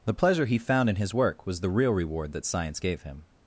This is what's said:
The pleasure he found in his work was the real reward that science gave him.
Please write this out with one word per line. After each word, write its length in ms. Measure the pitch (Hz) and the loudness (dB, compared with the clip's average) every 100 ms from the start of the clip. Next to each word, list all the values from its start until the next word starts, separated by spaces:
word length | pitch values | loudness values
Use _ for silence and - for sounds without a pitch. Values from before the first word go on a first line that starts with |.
The 100 | - | -4
pleasure 300 | 101 180 175 | 2 4 4
he 120 | 123 120 | 2 0
found 320 | - 131 120 | 2 2 2
in 60 | |
his 180 | 98 98 | 2 0
work 340 | 113 117 - - | 2 0 0 -6
was 140 | 87 | -4
the 80 | 92 | 0
real 240 | 98 131 | 2 2
reward 400 | 98 80 80 76 | 2 0 -4 -6
that 140 | 76 - | -6 -4
science 340 | 90 82 76 | -4 -4 -4
gave 240 | 92 82 | -4 -4
him. 220 | 73 71 - _ | -8 -14 -18 _